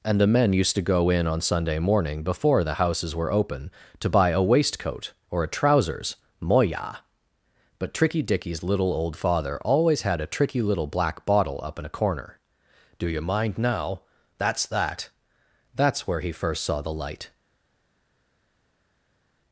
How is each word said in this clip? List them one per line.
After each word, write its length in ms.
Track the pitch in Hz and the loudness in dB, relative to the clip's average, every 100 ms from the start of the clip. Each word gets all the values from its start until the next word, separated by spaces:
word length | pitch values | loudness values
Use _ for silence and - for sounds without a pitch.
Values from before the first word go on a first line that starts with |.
And 160 | 110 104 | 0 4
the 80 | 101 | 6
men 240 | 120 113 | 6 4
used 240 | 95 92 | 4 2
to 60 | - | 0
go 280 | 90 90 87 | 2 2 4
in 180 | 87 82 | 2 2
on 140 | 80 | 0
Sunday 380 | - 85 80 78 | 0 0 0 0
morning 440 | 90 107 78 76 | 2 2 0 -4
before 400 | 80 90 151 127 | -4 0 2 2
the 120 | 78 | 2
houses 400 | 73 90 82 82 | 0 0 0 -4
were 160 | 80 82 | -4 0
open 380 | 104 104 67 73 - - - | 0 0 -6 -10 -16 -20 -6
to 100 | 98 | 2
buy 200 | 98 90 | 4 4
a 120 | 85 | 2
waistcoat 720 | 95 131 143 - - 65 - _ _ | 4 4 2 -4 -8 -8 -14 _ _
or 140 | 87 | -4
a 40 | 80 | -4
trousers, 680 | - 143 147 80 71 - - _ _ | 0 4 4 2 -4 -10 -12 _ _
moya! 640 | 80 123 101 - - - _ _ _ _ _ _ _ _ | 2 4 4 -2 -10 -14 _ _ _ _ _ _ _ _
But 160 | 92 | -8
Tricky 280 | - 160 165 | 0 2 2
Dicky's 420 | 113 95 90 80 | 0 -2 -2 -6
little 300 | 92 98 92 | -2 0 2
old 220 | 78 82 | 0 -2
father 440 | 76 92 85 71 71 | -2 0 0 -2 -6
always 400 | 104 143 170 147 | 0 2 2 0
had 180 | 101 85 | -2 -2
a 80 | - | -4
tricky 340 | - 143 127 | -2 -2 0
little 260 | 104 92 76 | 0 0 -2
black 380 | 87 82 - | -2 -2 -2
bottle 340 | - 104 82 69 | 2 2 2 -4
up 160 | 73 78 | -8 -8
in 80 | |
a 40 | 76 | -10
corner. 500 | - 104 76 - - _ _ _ _ _ _ | -2 -2 -2 -8 -20 _ _ _ _ _ _
Do 120 | 87 | -4
you 120 | 80 | -2
mind 380 | 82 104 113 92 | -2 0 -2 0
now? 420 | 123 101 78 95 _ _ _ _ | -2 -2 -4 -6 _ _ _ _
That's 300 | 104 110 - | -2 -2 -4
that. 420 | 107 82 76 - _ _ _ _ _ _ | -2 -2 -4 -14 _ _ _ _ _ _
That's 320 | - 143 - - | 0 0 0 -4
where 140 | 85 | -2
he 120 | 85 | -2
first 300 | 82 85 78 | -2 -2 -2
saw 180 | - 76 | -2 -2
the 120 | 76 | -2
light." 380 | 78 73 - - _ _ _ _ _ _ _ _ _ _ _ _ _ _ _ _ _ _ _ _ _ _ | -6 -6 -10 -14 _ _ _ _ _ _ _ _ _ _ _ _ _ _ _ _ _ _ _ _ _ _